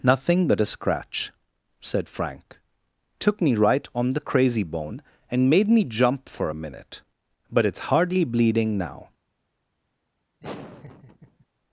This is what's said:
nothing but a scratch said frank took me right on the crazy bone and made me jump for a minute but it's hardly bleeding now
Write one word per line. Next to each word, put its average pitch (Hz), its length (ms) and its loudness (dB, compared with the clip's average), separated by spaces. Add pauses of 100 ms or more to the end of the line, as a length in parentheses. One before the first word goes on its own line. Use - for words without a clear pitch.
nothing 165 440 2
but 104 120 2
a 107 60 2
scratch - 640 -4 (480)
said - 300 -4
frank 69 480 -8 (640)
took 208 200 0
me 151 140 2
right 107 400 2
on 123 200 -2
the 139 60 -2
crazy 123 440 0
bone 80 400 -8 (260)
and 127 200 2
made 196 200 4
me 226 140 4
jump 123 440 0
for - 220 -6
a 78 120 -6
minute 67 420 -14 (500)
but 117 140 4
it's - 240 -2
hardly 175 360 2
bleeding 113 520 2
now 78 320 -6 (2750)